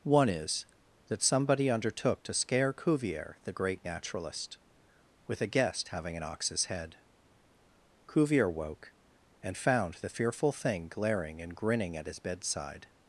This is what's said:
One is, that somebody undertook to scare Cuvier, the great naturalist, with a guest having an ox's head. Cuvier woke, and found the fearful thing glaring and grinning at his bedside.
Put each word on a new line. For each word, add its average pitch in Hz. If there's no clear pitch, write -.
One 143
is, 80
that 107
somebody 135
undertook 113
to 104
scare 135
Cuvier, 101
the -
great 95
naturalist, 87
with -
a 110
guest 110
having 85
an 82
ox's 78
head. 82
Cuvier 147
woke, 78
and 92
found 107
the -
fearful 120
thing 87
glaring 87
and 85
grinning 107
at 78
his -
bedside. 82